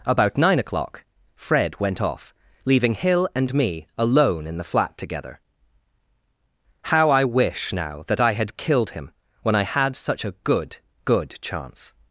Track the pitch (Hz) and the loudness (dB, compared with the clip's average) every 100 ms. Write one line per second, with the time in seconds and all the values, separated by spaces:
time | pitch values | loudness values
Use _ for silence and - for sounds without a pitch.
0 | - 123 104 - 175 165 - 85 - - | 0 2 2 4 2 2 0 -4 -6 -10
1 | _ _ _ _ - 147 87 - 98 95 | _ _ _ _ -2 0 0 -2 -4 0
2 | 98 65 - _ _ _ - 135 117 110 | -2 -4 -16 _ _ _ 2 4 4 0
3 | 185 180 185 131 127 139 113 80 - - | 2 2 0 -2 0 0 0 -2 -10 -2
4 | 117 127 127 85 78 85 85 117 95 - | 2 4 4 0 -4 -8 -2 -2 -2 -6
5 | 82 80 64 67 _ _ _ _ _ _ | -8 -8 -10 -18 _ _ _ _ _ _
6 | _ _ _ _ _ _ _ _ - 160 | _ _ _ _ _ _ _ _ 0 2
7 | 160 135 135 120 101 - - 92 78 73 | 4 4 2 2 2 0 -4 -4 -4 -8
8 | 78 107 120 107 107 - - 139 107 - | -4 2 2 0 -4 -6 0 0 0 -6
9 | 69 _ _ _ 110 104 98 143 135 131 | -14 _ _ _ 0 2 0 0 0 -2
10 | - 123 107 - - 110 76 - _ _ | -4 -4 -6 -6 0 0 -2 -14 _ _
11 | - 113 76 - - 87 65 - - _ | 0 0 0 -10 -8 -8 -8 -12 -14 _
12 | _ | _